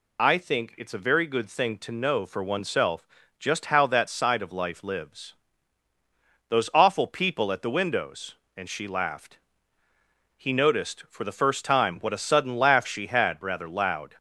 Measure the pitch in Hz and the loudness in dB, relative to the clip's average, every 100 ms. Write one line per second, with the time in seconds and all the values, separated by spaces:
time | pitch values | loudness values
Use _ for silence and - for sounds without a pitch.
0 | _ - 123 175 - 131 113 - 117 107 | _ 0 2 2 0 -4 -4 -12 -12 -6
1 | 107 156 165 131 104 - 123 107 - 117 | 0 0 0 -4 -6 -4 -4 -4 -8 -4
2 | 131 131 95 104 95 101 98 139 104 82 | -2 -2 -4 -6 -4 -4 -2 0 0 0
3 | _ _ _ _ 131 165 - 147 139 123 | _ _ _ _ -4 -2 2 4 6 2
4 | 110 - 123 120 92 92 90 82 98 95 | 0 -2 0 0 -4 -4 -6 -6 -6 -6
5 | 73 - - _ _ _ _ _ _ _ | -8 -16 -20 _ _ _ _ _ _ _
6 | _ _ _ _ _ 117 113 156 190 170 | _ _ _ _ _ 0 4 6 6 6
7 | 120 - 185 - 101 95 120 147 190 110 | -4 0 -2 0 -2 -2 -2 0 0 -2
8 | 71 71 - - _ - 92 - 101 92 | -4 -12 -18 -20 _ -16 -12 -10 -6 -4
9 | 85 73 - - _ _ _ _ _ _ | -4 -6 -16 -20 _ _ _ _ _ _
10 | _ _ _ _ 139 131 151 117 85 - | _ _ _ _ -2 2 4 2 -4 -12
11 | - - 101 - 139 135 - 135 113 - | -18 -8 -8 0 0 0 0 2 2 -2
12 | 110 101 - 151 131 120 135 131 - - | -4 -4 2 2 2 2 6 6 4 -10
13 | 101 120 101 80 95 87 82 92 95 78 | -2 0 0 -2 -6 -6 -6 -2 -2 -2
14 | 73 - | -10 -18